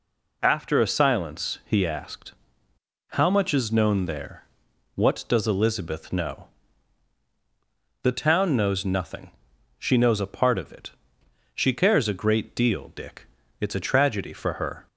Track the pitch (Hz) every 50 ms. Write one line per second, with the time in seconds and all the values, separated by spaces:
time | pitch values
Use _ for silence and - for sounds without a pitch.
0 | _ _ _ _ _ _ _ _ - 120 147 156 - - 151 131 113 - - -
1 | 143 139 127 101 85 76 80 - - - - - _ - 113 104 92 82 78 73
2 | - - - - - - - _ _ _ _ _ _ _ _ _ _ _ _ _
3 | _ _ - - 147 180 196 202 185 - - 139 120 104 113 110 107 107 104 98
4 | 92 82 78 71 - - - - _ _ _ _ _ _ _ _ _ _ _ -
5 | 101 120 113 - - _ 123 113 98 110 98 95 107 113 107 - 85 82 80 78
6 | - - - 90 82 73 - - - _ _ _ _ _ _ _ _ _ _ _
7 | _ _ _ _ _ _ _ _ _ _ _ _ _ _ _ _ _ _ _ _
8 | - 127 123 - - 151 160 180 196 185 143 113 104 98 98 92 - 98 95 95
9 | 90 - - - - 87 _ _ _ _ _ _ _ _ _ _ - - 131 120
10 | 123 120 113 98 101 - - - 127 127 120 95 76 - - - - - - _
11 | _ _ _ _ _ _ _ _ _ _ _ - - 131 127 - 180 202 220 160
12 | 110 107 98 - - 107 110 110 - - _ - 120 123 98 71 64 - - -
13 | 69 69 - - - - _ _ _ _ _ _ 107 98 - 98 87 - - 131
14 | 143 139 107 104 90 - - - - 90 80 - 82 71 - - - _ _